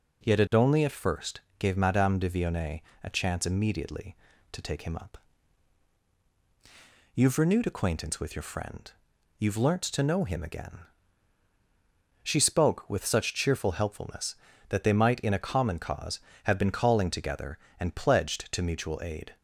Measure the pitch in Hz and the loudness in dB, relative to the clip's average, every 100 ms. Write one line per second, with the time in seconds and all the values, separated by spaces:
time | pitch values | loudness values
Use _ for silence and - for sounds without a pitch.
0 | _ _ - 104 104 113 123 151 147 - | _ _ 2 4 6 6 6 4 2 -2
1 | 95 73 - - _ _ 98 92 95 98 | -4 -2 -8 -14 _ _ -2 2 2 4
2 | 98 95 92 87 87 85 80 78 - _ | 4 2 0 0 0 0 -4 -8 -12 _
3 | 90 - 95 87 87 95 107 82 73 78 | -8 -4 -2 -2 0 0 0 -2 -6 -10
4 | 90 - _ _ _ - - 76 - 82 | -12 -20 _ _ _ -14 -8 -6 -6 -8
5 | - - _ _ _ _ _ _ _ _ | -10 -20 _ _ _ _ _ _ _ _
6 | _ _ _ _ _ _ - - - _ | _ _ _ _ _ _ -20 -20 -20 _
7 | _ - 131 127 160 220 - - 95 80 | _ 2 4 4 4 4 0 0 0 0
8 | 78 - 76 80 - - - - - _ | -4 -6 -6 -8 -8 -8 -10 -12 -18 _
9 | _ _ _ _ 104 104 131 180 - - | _ _ _ _ -2 2 2 2 -4 -2
10 | 139 180 123 90 76 - - 87 - _ | 0 0 -2 -4 -6 -10 -12 -16 -20 _
11 | _ _ _ _ _ _ _ _ _ _ | _ _ _ _ _ _ _ _ _ _
12 | _ _ - 147 - - 143 90 - 104 | _ _ -2 0 2 4 2 2 -6 -6
13 | - 113 - - - - 101 87 104 - | 0 0 0 -2 0 0 0 0 -4 -4
14 | - - - - - _ - 101 107 104 | -12 -8 -10 -10 -20 _ -6 0 2 4
15 | 113 123 113 98 - 131 123 85 - - | 4 2 0 -2 0 0 0 -2 -6 -8
16 | 82 - - - - 98 98 - 120 113 | -6 -10 -12 -8 -2 2 2 2 4 4
17 | 90 - 76 71 69 71 - _ 87 - | 2 -2 -6 -6 -8 -12 -18 _ -6 0
18 | - 117 78 - - - 87 82 80 78 | 4 4 2 -8 -6 -4 -2 -2 -4 -6
19 | 85 80 - - | -6 -10 -12 -18